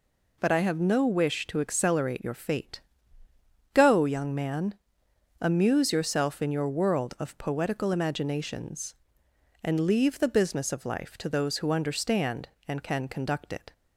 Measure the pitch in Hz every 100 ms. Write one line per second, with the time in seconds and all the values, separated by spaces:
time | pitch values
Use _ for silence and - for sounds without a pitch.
0 | _ _ _ _ 170 160 190 160 180 233
1 | 269 180 156 - - 151 143 - 180 165
2 | 131 123 120 120 - 143 - - _ _
3 | _ - - _ _ _ _ 269 285 208
4 | 147 139 143 139 139 143 190 - _ _
5 | _ _ _ _ 170 170 202 285 277 160
6 | 160 156 143 - 147 147 143 139 190 160
7 | 123 - 147 - - 143 175 208 202 180
8 | 160 151 143 147 147 - - - - -
9 | _ _ _ _ _ _ 160 160 165 220
10 | 269 - 285 220 190 139 139 135 123 120
11 | - - 160 147 143 - 151 160 151 -
12 | - 220 135 120 - _ - 143 - 135
13 | 135 - 131 175 - - - _ _